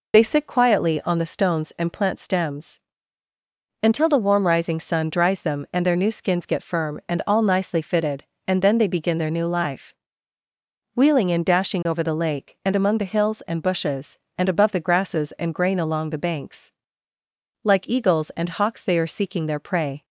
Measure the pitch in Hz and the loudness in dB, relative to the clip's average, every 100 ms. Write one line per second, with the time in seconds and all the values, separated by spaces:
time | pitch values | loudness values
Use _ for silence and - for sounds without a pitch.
0 | _ 214 226 302 - - 247 196 165 156 | _ 4 6 0 0 2 4 4 2 0
1 | - 170 165 - 185 160 156 - 170 - | 0 -2 -2 0 0 0 -4 -4 -6 -2
2 | 196 - - 185 160 143 - - _ _ | -4 -2 -4 -2 -2 -6 -10 -12 _ _
3 | _ _ _ _ _ _ _ _ 220 220 | _ _ _ _ _ _ _ _ 0 2
4 | 311 277 202 202 185 165 170 160 - 165 | 2 2 4 2 4 2 0 -4 -2 -2
5 | 160 175 175 196 160 143 143 180 175 175 | 0 0 0 0 -2 -4 -4 -2 0 2
6 | 202 - - 175 - 151 - 170 156 151 | 0 -2 -2 -2 -2 -6 -2 -4 -4 -8
7 | - 175 - 214 214 185 190 170 - 170 | -6 -4 0 0 2 0 0 -4 -2 -2
8 | 156 139 _ _ - 185 196 226 202 170 | -2 -6 _ _ -2 2 2 2 2 0
9 | 170 165 156 165 170 175 165 131 - _ | -2 -2 -2 -2 -2 -2 -4 -6 -16 _
10 | _ _ _ _ _ _ _ _ _ - | _ _ _ _ _ _ _ _ _ 2
11 | 285 285 180 170 170 180 190 180 170 160 | 4 6 4 2 2 2 2 -2 -2 -2
12 | 165 156 165 143 - _ 190 196 196 214 | -2 0 -2 -2 -8 _ -2 2 2 0
13 | 190 214 214 220 - 165 185 185 160 135 | 0 0 0 -2 -6 -2 -2 -2 -4 -4
14 | - - _ - 185 175 208 180 170 180 | -8 -14 _ -2 0 2 2 2 0 0
15 | 196 170 151 - 170 160 180 190 160 156 | 0 -4 -4 -4 -6 -2 0 0 -2 -2
16 | 156 147 175 156 131 - - _ _ _ | -4 -4 -4 -4 -8 -12 -14 _ _ _
17 | _ _ _ _ _ _ 208 196 - 247 | _ _ _ _ _ _ 2 2 2 0
18 | 214 160 156 - 170 - 208 - - 170 | 2 2 0 -4 -6 -2 -2 -2 0 0
19 | 165 - 196 180 156 147 - 175 147 139 | 0 -2 -4 -2 -4 -6 -4 -4 -4 -8
20 | _ | _